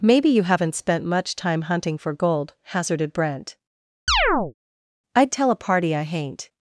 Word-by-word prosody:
"Maybe 265 Hz, +8 st, +6 dB
you 235 Hz, -7 st, +5 dB
haven't 175 Hz, -3 st, +1 dB
spent 165 Hz, 0 st, -1 dB
much 180 Hz, +1 st, -1 dB
time 165 Hz, -3 st, -2 dB
hunting 170 Hz, -1 st, -3 dB
for 155 Hz, -, -5 dB
gold," 155 Hz, -2 st, -1 dB
hazarded 165 Hz, -4 st, -3 dB
Brent. 155 Hz, -5 st, -4 dB, 1.6 s
"I'd 260 Hz, +1 st, +5 dB
tell 270 Hz, -2 st, +2 dB
a 230 Hz, -, +3 dB
party 175 Hz, -5 st, 0 dB
I 150 Hz, -, -2 dB
hain't! 155 Hz, -4 st, -7 dB
170 Hz, 150 wpm, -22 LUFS, 155-185 Hz, 1.6 s, Maybe